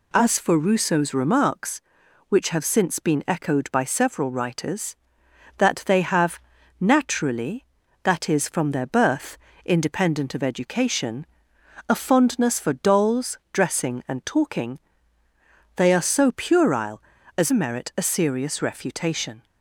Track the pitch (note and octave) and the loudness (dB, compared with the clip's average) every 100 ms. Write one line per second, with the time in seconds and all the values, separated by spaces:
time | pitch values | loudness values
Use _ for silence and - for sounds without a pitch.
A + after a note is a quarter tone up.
0 | _ G3+ A#3 - - E3 E3 A3 - D#3+ | _ 2 2 0 0 2 2 0 2 0
1 | C#3+ C3+ C3 C4 G3 - - - _ _ | 0 0 2 2 2 -2 -10 -12 _ _
2 | _ _ _ G3 - E3 - A#3+ E3+ - | _ _ _ 0 2 -4 0 0 0 -2
3 | - D3 - F3+ - C#3+ C#3+ C3 C3 - | 0 0 -2 -4 0 -2 0 -4 -2 0
4 | B3+ - C3 B2+ B2 - - G3 - - | -2 0 -4 -4 -6 -6 -8 -8 -10 -12
5 | _ _ _ _ - - G3 - - F#3+ | _ _ _ _ -20 2 2 2 2 2
6 | F3 F#3 E3+ - _ _ _ _ F#3+ D4 | 2 2 2 -2 _ _ _ _ 2 2
7 | - - D3 A#2 A#2+ A#3+ _ _ _ _ | 2 -4 -2 -4 -6 -8 _ _ _ _
8 | - F3 - D3+ - - D3 C#3 B2+ A#3 | 0 0 0 0 0 -2 -2 -2 -2 2
9 | G3+ C3 - - _ _ - E3+ D#3 - | 2 0 -8 -18 _ _ -2 0 0 0
10 | F#3 D3+ C3+ C#3 C3+ A#2+ B2 - B3 - | 0 0 -4 -4 -4 -4 -6 -2 -2 -2
11 | B2 A#2 - _ _ _ _ - - A3+ | -4 -8 -12 _ _ _ _ -20 -4 -4
12 | - C4 B3 - A#3+ - - C3+ G3 G3+ | 2 4 4 2 0 0 -4 0 2 4
13 | G#3+ A#3+ B3 - _ - F3+ - C3+ B2 | 2 -2 -6 -12 _ 0 0 0 -4 -6
14 | - C3 - D#4 - - A#2+ C3 _ _ | -6 -8 -2 -2 -2 -4 -8 -10 _ _
15 | _ _ _ _ _ _ _ - F3+ F3+ | _ _ _ _ _ _ _ 2 4 4
16 | - - C#4 - - F4 D4 B2 G#2+ A2 | 2 4 2 2 2 4 4 2 -2 -8
17 | _ _ - - E3+ B3+ C3+ A#2+ - - | _ _ -8 -2 2 2 0 -4 -6 -4
18 | - - D#3 B2+ C#3+ - C3 - C3+ - | -2 0 0 0 -6 -4 -4 -4 -10 -6
19 | E3 D#3+ - A2 _ _ | -4 -4 -8 -12 _ _